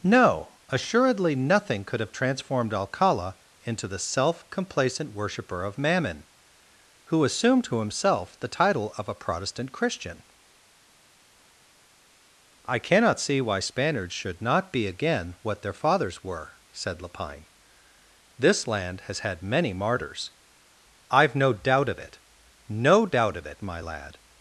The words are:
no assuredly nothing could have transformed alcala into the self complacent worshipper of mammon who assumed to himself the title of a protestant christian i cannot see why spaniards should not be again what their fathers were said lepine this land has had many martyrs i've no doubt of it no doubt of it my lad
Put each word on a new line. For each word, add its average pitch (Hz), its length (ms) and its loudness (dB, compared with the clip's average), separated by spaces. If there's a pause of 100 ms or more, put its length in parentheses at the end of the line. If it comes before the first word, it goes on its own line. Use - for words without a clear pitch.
no 180 520 4 (140)
assuredly 196 680 2
nothing 131 500 2
could 120 140 -4
have 110 120 -4
transformed 127 640 -2
alcala 101 640 0 (240)
into 113 260 -6
the 95 120 -6
self 151 500 0
complacent 131 640 -2
worshipper 101 520 -6
of 101 140 -6
mammon 139 500 -2 (800)
who 160 180 2
assumed 240 420 4
to 117 140 -2
himself 107 600 -2
the - 80 -6
title 160 500 0
of 104 100 -6
a 104 60 -6
protestant 98 580 -6
christian - 520 -6 (2500)
i 123 120 -2
cannot 190 400 4
see 139 220 0
why 104 200 0
spaniards 127 520 -2
should 92 300 -8
not 156 280 0
be 113 160 -2
again 92 540 -4
what 104 220 -6
their 101 100 -6
fathers 151 500 -2
were 85 360 -10 (140)
said 90 280 -8
lepine 78 460 -10 (880)
this 127 300 2
land 95 420 -4
has 101 120 -8
had 90 200 -6
many 117 320 0
martyrs 101 600 -4 (760)
i've 139 260 6
no 135 200 4
doubt 131 340 2
of 98 100 -4
it - 200 -18 (500)
no 147 380 4
doubt 113 320 2
of 78 80 -12
it 73 160 -14
my 87 180 -8
lad 78 400 -12 (220)